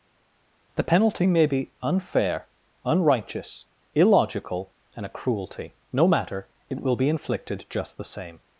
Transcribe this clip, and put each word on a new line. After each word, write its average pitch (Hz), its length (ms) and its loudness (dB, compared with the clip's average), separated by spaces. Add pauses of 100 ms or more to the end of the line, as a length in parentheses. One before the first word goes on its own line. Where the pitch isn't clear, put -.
(760)
The - 80 0
penalty 196 420 2
may 165 200 4
be 135 260 -2 (100)
unfair, 127 640 0 (380)
unrighteous, 131 800 0 (280)
illogical, 117 800 2 (220)
and 104 100 -6
a - 40 -8
cruelty; 95 680 -4 (180)
no 139 120 4
matter, 104 440 -2 (180)
it 131 140 -6
will 127 160 0
be 131 120 2
inflicted 110 600 -4
just - 280 -6
the 101 60 -8
same. 85 360 -8 (200)